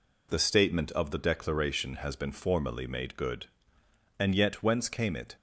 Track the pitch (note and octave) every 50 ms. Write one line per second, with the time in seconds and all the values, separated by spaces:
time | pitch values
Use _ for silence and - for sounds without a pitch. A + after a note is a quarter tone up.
0 | _ _ _ _ _ _ - - - - - G#2 G2+ F2+ F2 E2+ D2+ - - E2
1 | E2+ - - D#2 - E2+ D#2+ - - - D#2 D2+ D2+ C#2+ C#2 - - C2+ B1+ -
2 | - C#2+ C2+ - C#2+ C#2+ C#2 - - F#2 F2+ E2+ C#2+ B1+ A#1 B1 B1+ B1 B1+ B1+
3 | B1+ B1+ - - C#2 B1+ A#1+ A#1+ - - _ _ _ _ _ _ _ _ _ _
4 | _ _ _ - G2+ G2 F#2+ G2 G#2 G2+ - - - A2 A2+ A#2+ A2+ - - -
5 | A2+ G#2 D#2+ A#1+ A#1 - - _